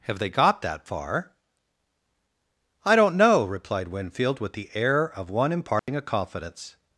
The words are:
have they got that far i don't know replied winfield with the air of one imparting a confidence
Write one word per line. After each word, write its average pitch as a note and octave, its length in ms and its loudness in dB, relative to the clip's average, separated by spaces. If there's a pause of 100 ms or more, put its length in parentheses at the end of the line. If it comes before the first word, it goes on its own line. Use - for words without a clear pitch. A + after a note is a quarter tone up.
have G#2+ 120 -6
they G2 120 -2
got D3+ 340 2
that D#2+ 240 -6
far F#2 480 -6 (1500)
i G#3+ 100 6
don't G#3 220 6
know G3+ 280 6
replied F#2+ 440 -4
winfield B2 500 -4
with G2+ 140 -6
the G#2 200 -12
air C#3 400 0
of F#2 160 -10
one A#2 220 0
imparting D3 460 -2
a C#3+ 60 -6
confidence F2 760 -8 (200)